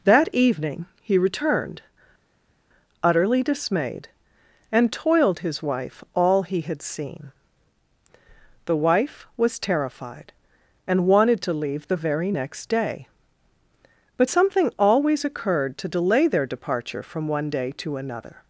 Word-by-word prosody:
That 235 - +7
evening 170 - +1
he 195 -4 +2
returned, 245 +12 -1 1.2
utterly 185 +10 +4
dismayed, 285 +1 -3 0.6
and 230 +1 +4
toiled 315 - +2
his 165 -4 -5
wife 130 -4 -5
all 185 +2 +4
he 180 -1 -3
had 155 -2 -7
seen. 150 -1 -9 1.3
The 165 -2 0
wife 170 - +1
was 235 -1 0
terrified, 135 -8 -4 0.6
and 185 0 +2
wanted 215 +2 +5
to 175 -1 -2
leave 150 -1 -5
the 185 - 0
very 165 +4 -2
next 140 -6 -5
day. 225 -2 -2 1.1
But 250 0 +3
something 370 +5 +3
always 275 +9 +4
occurred 175 - -2
to 185 - -6
delay 190 - +3
their 140 - 0
departure 125 -1 -5
from 160 -3 -7
one 150 0 -2
day 130 -3 -3
to 150 -3 -6
another. 130 -4 -10
180 Hz, 125 wpm, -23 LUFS, 150-230 Hz, 1.3 s, That